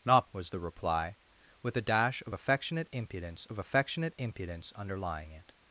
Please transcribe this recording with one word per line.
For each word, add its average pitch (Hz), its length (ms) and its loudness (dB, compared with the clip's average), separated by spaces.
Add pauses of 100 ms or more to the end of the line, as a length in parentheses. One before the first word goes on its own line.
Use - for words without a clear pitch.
"Not," 127 280 8
was 95 180 -6
the 95 100 -4
reply, 82 580 -2 (440)
with 120 140 -4
a 123 60 2
dash 113 440 2
of 101 100 -6
affectionate 156 600 0
impudence 87 560 -6
of 107 100 -6
affectionate 160 600 0
impudence 87 580 -6
underlying 92 560 -4
it. 80 200 -18 (180)